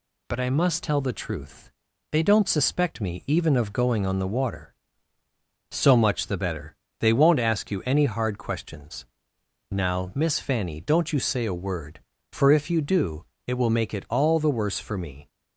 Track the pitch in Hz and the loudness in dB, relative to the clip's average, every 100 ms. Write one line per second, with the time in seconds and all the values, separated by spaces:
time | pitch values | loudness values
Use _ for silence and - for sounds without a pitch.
0 | _ _ _ 120 127 139 175 - - 147 | _ _ _ -4 0 0 0 -2 -2 0
1 | 135 - - 87 73 - - _ _ _ | 0 -6 -6 -6 -6 -16 -20 _ _ _
2 | _ 156 160 214 202 151 - - 180 - | _ 0 4 4 4 0 0 0 -2 -2
3 | 98 85 - 160 160 131 107 113 123 113 | -4 -4 0 2 4 2 2 0 0 2
4 | 95 95 95 117 127 - - _ _ _ | 0 0 0 -2 -2 -4 -14 _ _ _
5 | _ _ _ _ _ _ _ - 143 123 | _ _ _ _ _ _ _ 0 4 6
6 | 110 98 - 95 90 80 73 _ _ _ | 4 0 -4 -4 -2 -4 -10 _ _ _
7 | 113 113 160 147 113 110 - 98 - 143 | 0 4 4 4 0 -2 -4 -6 0 2
8 | 143 104 110 104 - 90 - 76 71 - | 2 0 -4 -4 -6 -6 -8 -14 -12 -16
9 | - _ _ _ _ _ _ 98 92 90 | -18 _ _ _ _ _ _ -2 0 -2
10 | 92 127 160 - - 123 92 78 - 165 | -4 -2 -2 -2 -2 -2 -2 -6 0 0
11 | 160 143 - 127 113 90 95 90 76 - | 2 -2 -2 -2 -2 -2 -4 -4 -6 -14
12 | _ _ _ - 139 151 - 170 147 190 | _ _ _ 2 4 4 4 -2 2 0
13 | 92 78 - _ - 123 120 113 113 101 | 0 -4 -12 _ -6 0 2 2 0 -4
14 | - 123 151 165 151 123 104 - - 101 | -2 0 2 2 2 2 -2 -4 -6 -4
15 | 82 67 - _ _ | -4 -10 -18 _ _